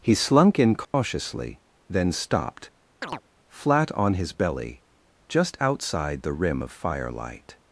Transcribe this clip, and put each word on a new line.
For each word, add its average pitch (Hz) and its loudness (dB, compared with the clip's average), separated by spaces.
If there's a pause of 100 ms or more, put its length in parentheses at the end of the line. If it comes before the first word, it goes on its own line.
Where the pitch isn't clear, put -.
He 110 4
slunk 160 4
in 113 4
cautiously - -6 (320)
then 90 2
stopped, - -4 (760)
flat 147 2
on 101 2
his 90 -2
belly, 64 -4 (460)
just 175 0
outside 80 -2
the 76 -2
rim 76 0
of 64 -6
firelight. 60 -8 (140)